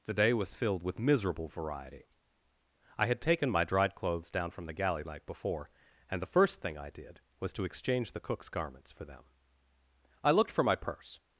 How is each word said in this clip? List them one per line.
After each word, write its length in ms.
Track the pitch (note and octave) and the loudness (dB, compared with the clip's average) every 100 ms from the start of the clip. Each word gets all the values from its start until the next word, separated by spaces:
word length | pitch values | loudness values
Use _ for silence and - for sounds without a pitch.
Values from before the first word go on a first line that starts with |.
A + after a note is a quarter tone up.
The 80 | - | -4
day 200 | G2 A2 | 2 4
was 200 | A#2+ F#2+ | 4 -2
filled 300 | - A2+ F#2 | -2 -2 0
with 160 | F2 F#2 | -2 -2
miserable 500 | B2 C#3+ F#2+ D#2+ D#2+ | 2 2 2 -4 -6
variety. 560 | - D#2 C#2 C2+ C2+ - _ _ _ _ _ _ _ _ - | -6 -6 -6 -10 -16 -20 _ _ _ _ _ _ _ _ -2
I 80 | A2 | 0
had 160 | B2 | 2
taken 280 | D#3 E3+ C#3 | 2 2 4
my 140 | F#2 | 2
dried 320 | F2 F#2+ G2 - | 4 4 4 2
clothes 340 | F#2 E2+ E2 | -2 -2 -2
down 200 | F#2 E2+ | -2 -2
from 160 | - E2 | -6 -8
the 80 | |
galley 300 | D#2+ F#2+ D#2+ | -2 0 0
night 200 | D#2 D2 - | -4 -10 -12
before, 440 | - G2+ D#2+ D2 _ _ _ _ | -6 -4 -4 -6 _ _ _ _
and 120 | F#2 | -6
the 60 | - | 2
first 340 | F3 F#3+ - | 4 4 2
thing 160 | F2+ D#2 | -6 -6
I 140 | D2 | -10
did 300 | - D2 - _ _ | -12 -16 -18 _ _
was 140 | F#2+ | -6
to 100 | - | -2
exchange 480 | F#2 - - B2+ A#2+ | -4 -2 0 0 -2
the 80 | - | -8
cook's 300 | - A#2 - | -6 -6 -4
garments 420 | F#2 D2+ C2 - | -6 -6 -8 -18
for 140 | - | -14
them. 180 | D2 C2 _ _ _ _ _ _ _ _ _ _ | -16 -16 _ _ _ _ _ _ _ _ _ _
I 80 | D3 | 4
looked 180 | E3+ G#3+ | 4 2
for 140 | - | 2
my 100 | B2 | 2
purse. 460 | F#2 - - - - _ | 2 0 -8 -12 -16 _